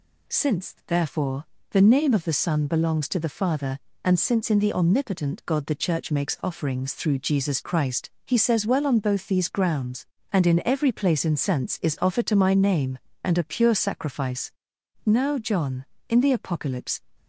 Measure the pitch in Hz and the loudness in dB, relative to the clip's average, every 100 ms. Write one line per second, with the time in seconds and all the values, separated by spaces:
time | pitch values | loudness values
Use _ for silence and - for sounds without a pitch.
0 | _ _ _ - 285 190 - - - 175 | _ _ _ -2 0 0 -4 -18 -4 -2
1 | 160 - 139 135 - - _ 196 202 262 | 0 -2 -2 -4 -10 -20 _ 4 6 6
2 | 311 220 165 147 175 151 147 160 165 160 | 4 2 0 -2 0 0 0 0 2 0
3 | 147 170 151 - 185 156 135 135 - - | -2 -4 -4 -2 -2 -2 -4 -6 -10 -6
4 | 180 180 - 233 - 208 208 - 170 220 | 0 0 2 -2 2 0 2 2 2 2
5 | - 190 143 - - 156 143 147 - 165 | 0 -4 -4 -6 -2 -2 -2 -4 -2 -4
6 | - 147 143 - 185 - 143 127 135 - | -2 -2 -2 -4 -6 -4 -4 -4 -6 -4
7 | 156 135 - 143 139 135 - 170 135 127 | -2 -2 0 -2 -2 -6 -2 -2 0 -4
8 | - _ - 247 - 226 214 262 294 233 | -10 _ -2 0 2 0 0 0 2 0
9 | 208 202 - 185 175 - 180 151 123 123 | 0 -2 0 -2 0 -2 0 0 -4 -8
10 | - _ _ 190 175 170 - 269 285 - | -16 _ _ 2 4 2 2 0 0 2
11 | 190 156 160 151 - 147 127 - 165 - | 0 2 0 0 0 0 -2 -2 -4 0
12 | 185 240 - 202 190 196 202 175 131 131 | 0 0 2 2 4 4 2 2 -2 -6
13 | - - - 170 165 - 233 220 - - | -14 -8 0 0 -2 0 2 2 -2 -4
14 | 143 - 131 127 - _ _ _ _ _ | -6 -4 -4 -4 -10 _ _ _ _ _
15 | - 226 277 294 - 196 139 131 - - | 0 2 0 -4 -2 -2 -2 -4 -10 -20
16 | _ 233 285 254 - 165 143 127 - - | _ 2 2 0 -2 -4 -2 -4 -6 -10
17 | - - | -12 -20